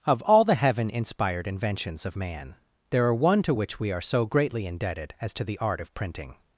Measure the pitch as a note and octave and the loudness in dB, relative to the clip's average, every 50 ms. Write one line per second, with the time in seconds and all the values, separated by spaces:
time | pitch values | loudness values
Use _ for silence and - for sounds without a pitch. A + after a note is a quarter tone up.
0 | _ D#3 C3+ A#2 - - G#3+ G#3+ A3+ G#3+ F#3 A2+ C#3 C3 A2+ A#2 A#2 G#2+ A2 A#2+ | _ 2 0 2 6 6 6 6 8 6 4 4 4 2 4 2 -2 -2 -2 -2
1 | A2+ - - - G#2+ F#2+ F2+ F2 F2 G2 F#2+ F#2+ A2+ G#2+ G2+ - - G2 D#2+ - | -4 -4 -2 -2 -2 -2 -2 -2 -4 -4 -4 -2 -2 -2 -2 -2 -4 -6 -8 -6
2 | - G2 E2 G2 F#2+ F2+ E2 D2 C#2 C2 B1+ _ _ _ _ _ _ _ - B2 | -8 -6 -6 -4 -6 -6 -6 -10 -12 -16 -18 _ _ _ _ _ _ _ 2 2
3 | A#2+ A#2+ A#2 A#2 C#3 E3+ G3 G#3+ F#3 - C#3 G#2+ G#2 - - - A2 G2+ F#2 F2 | 4 4 2 4 4 4 4 4 2 2 0 0 -2 -4 -4 -4 -4 -2 -2 -4
4 | - - - B2 A#2 G#2+ - C#3+ D3 C3 A2+ A#2 G2+ F2+ F2 E2+ G#2 F#2 E2+ D#2+ | -4 0 0 0 0 2 2 2 2 2 -2 -4 -4 -4 -4 -4 -4 -4 -4 -6
5 | D#2 - - _ A#2 G#2+ - - A2 F2+ G#2 - A2+ G#2+ F#2 F2 E2+ - _ - | -10 -12 -10 _ -8 -8 -6 -6 -6 -6 -4 -2 -2 -2 -2 -4 -6 -12 _ -8
6 | G#2+ F2 D#2 - D2 C2 - _ _ _ _ | -8 -6 -6 -10 -12 -12 -16 _ _ _ _